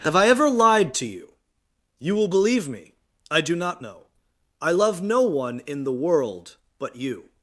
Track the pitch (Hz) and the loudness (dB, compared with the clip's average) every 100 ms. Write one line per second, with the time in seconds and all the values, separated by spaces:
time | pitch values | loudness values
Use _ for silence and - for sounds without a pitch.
0 | 156 175 214 254 302 240 226 220 170 - | 2 4 4 4 2 4 4 4 0 -4
1 | 117 92 - _ _ _ _ _ _ _ | -8 -12 -18 _ _ _ _ _ _ _
2 | 151 208 208 190 208 247 147 107 - _ | -4 -2 0 2 2 0 -4 -14 -18 _
3 | _ _ _ 156 151 170 175 170 113 92 | _ _ _ -2 0 -4 -4 -8 -16 -20
4 | _ _ _ _ _ _ 156 180 214 180 | _ _ _ _ _ _ -2 2 2 0
5 | 202 240 247 143 123 123 120 143 135 127 | 0 2 2 0 -4 -8 -10 -6 -4 -4
6 | 165 160 120 92 87 _ _ _ 135 120 | 0 0 0 -8 -16 _ _ _ -12 -8
7 | 131 101 - _ | -8 -8 -12 _